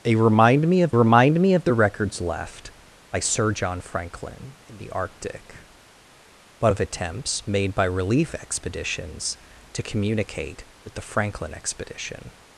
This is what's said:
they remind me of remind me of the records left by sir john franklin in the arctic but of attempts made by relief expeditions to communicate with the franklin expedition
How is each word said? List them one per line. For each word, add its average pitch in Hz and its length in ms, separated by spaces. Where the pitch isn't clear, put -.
they 120 120
remind 113 520
me 185 140
of 170 120
remind 120 500
me 190 140
of 175 120
the 127 100
records 104 480
left 82 500
by - 80
sir 110 320
john 92 300
franklin - 720
in 110 100
the 101 140
arctic - 640
but 113 120
of 101 140
attempts - 680
made 98 280
by 98 100
relief 95 480
expeditions - 1040
to - 100
communicate 101 840
with - 100
the - 80
franklin 101 520
expedition - 800